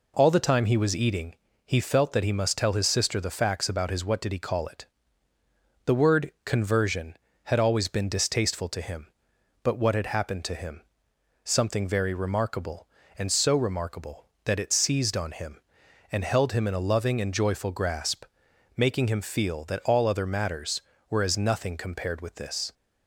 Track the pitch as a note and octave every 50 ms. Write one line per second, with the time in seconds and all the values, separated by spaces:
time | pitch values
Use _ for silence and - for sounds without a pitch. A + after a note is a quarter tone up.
0 | _ _ _ - C3+ D#3+ D#3+ F3 - - C3+ B2 A2+ G#2 A#2+ A2 G#2+ G#2 F#2+ F2
1 | A#2+ A#2+ G2 F2 D#2+ E2+ - _ _ _ _ _ _ - - B2 - - - C3+
2 | C#3+ D3 - A2+ G2 G#2 G2+ G2 F#2+ - - - - G#2+ F#2+ G#2 F#2+ - - B2
3 | G#2+ - - G#2 F2+ F#2 - - A#2 G#2 G2 - - - G2 F#2+ F#2 F2+ F#2+ F2+
4 | F2 G2 A2 - - G#2 G2 F2+ - - F#2 F2 D#2+ - - - - _ _ _
5 | _ _ _ _ _ _ _ _ _ _ _ _ _ _ _ _ _ - B2+ B2
6 | C#3+ D#3+ D#3+ D#3 C#3+ - _ _ _ - - A#2+ G#2+ G2 A2 A2+ A2 G2 - E2+
7 | E2 E2 - _ _ _ _ _ _ - B2+ A#2 A2+ A2+ A2+ A2 G2 - - A2
8 | G2 G2 G#2 F#2 - - - A#2+ A2 - - - F#2+ E2+ - F#2+ E2 - F2+ D#2+
9 | D2+ _ _ _ _ _ _ _ _ _ _ _ _ B2 A2 A#2 A2+ A2+ G#2+ G#2+
10 | G2+ - - G#2+ G#2 - G2 F2+ - - F2 - F#2+ E2 D2 D2+ _ _ _ _
11 | _ _ _ _ _ _ _ _ _ - - - A#2 G#2+ - G#2 G2+ F#2 G2+ G2
12 | F#2+ F#2+ F#2 F2+ F#2+ F#2 G2 G#2+ A2+ G#2+ - G2 F2 E2+ D#2 - - _ _ _
13 | _ _ _ - G2 G2 - - - C#3+ C#3+ C#3+ B2+ G2+ F#2 F2 E2+ E2 - F2
14 | D#2+ D2+ D2 - _ _ _ _ _ - G2+ G2 F#2+ - - - - - C#3+ C#3
15 | B2+ G#2+ - G2 E2 D#2+ D#2 - F2 D2+ D2 - _ _ _ _ _ _ _ _
16 | _ _ - G#2 F#2 - - B2+ C#3 C3+ - A#2 A2 G#2 F#2+ F#2 F#2 F#2+ G#2+ A2+
17 | A2 B2+ B2+ A#2+ G2+ G2 F2+ G#2+ G#2+ G#2 G2 - - G2 F2+ - F#2+ F2 E2 D2+
18 | - - - _ - _ _ _ _ _ _ _ _ _ _ - A#2+ C3 - -
19 | C3 A2 A2+ G#2 - - - B2 G#2+ F#2 E2 D2+ D#2 - F#2+ - - - A#2+ A#2+
20 | A#2 A2 G2+ G2 F#2+ F#2 F#2+ G2+ G#2 F#2+ E2 D2 D2 - - - _ _ _ _
21 | _ _ A2+ G#2+ G2+ F#2 - G#2 G2+ A2 A2 - - F#2+ E2+ E2 - F#2 F2 -
22 | - F#2 E2+ D#2 E2+ E2+ _ - C#2+ C#2+ - - - - _ _ _ _ _ _
23 | _